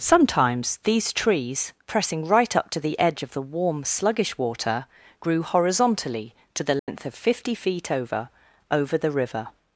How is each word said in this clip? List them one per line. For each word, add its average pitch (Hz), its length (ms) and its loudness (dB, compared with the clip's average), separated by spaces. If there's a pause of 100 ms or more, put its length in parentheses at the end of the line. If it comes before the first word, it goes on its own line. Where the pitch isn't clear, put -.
Sometimes 127 800 4
these 220 300 2
trees, 135 600 -2 (140)
pressing 165 360 -2
right 220 320 2
up - 140 0
to 160 100 -4
the 151 200 -4
edge 160 240 0
of 123 80 -12
the 139 100 -4
warm 151 420 -2
sluggish 214 540 -2
water, 117 480 -2 (340)
grew 165 200 0
horizontally 175 960 0 (180)
to - 100 -6
the 143 120 0
length - 320 -6
of 131 80 -8
fifty 240 400 -2
feet 180 360 -4
over 120 380 -2 (420)
over 147 280 2
the 156 120 2
river. 123 380 -2 (260)